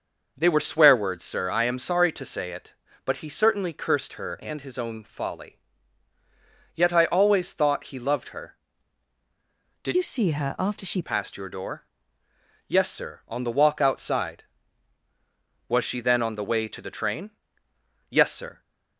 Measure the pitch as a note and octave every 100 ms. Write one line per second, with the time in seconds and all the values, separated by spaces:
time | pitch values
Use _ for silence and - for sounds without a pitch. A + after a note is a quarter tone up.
0 | _ _ _ - E3+ D3+ - D#3 D3+ B2
1 | G2 F2+ - G#2 F#2 G#2 A#2+ B2 - F3+
2 | F3 - B2+ G#2 F2+ F2 - _ _ _
3 | - C3+ D3+ - A3 G3+ F#3 D#3 - C#3+
4 | - - F#2 F2 G#2+ D3+ C#3 B2+ A#2 A2
5 | G#2+ - G#2 E2+ D#2 _ _ _ _ _
6 | _ _ _ _ _ _ _ - E3+ F3
7 | E3 F3+ G#3 G3 F3 - D3 C#3+ - C3
8 | B2 C#3+ - D#2+ E2 _ _ _ _ _
9 | _ _ _ _ _ _ _ _ C3+ D#3
10 | - - G3 D3 C#3 - G3 G#3 - F#3+
11 | - A2 G2 - F#2+ F#2+ G2 D3+ _ _
12 | _ _ _ _ _ _ _ F3 G3 -
13 | E2 D#2 _ A#2+ A#2+ A#2+ D3+ - C3+ -
14 | - C3 E2+ E2 _ _ _ _ _ _
15 | _ _ _ _ _ _ _ B2 - B2
16 | A#2 B2 A2+ G#2+ G#2 A2+ A2 - G2 -
17 | G#2+ A#2 G#3 _ _ _ _ _ _ _
18 | _ C3 D3+ - E2+ F2+ _ _ _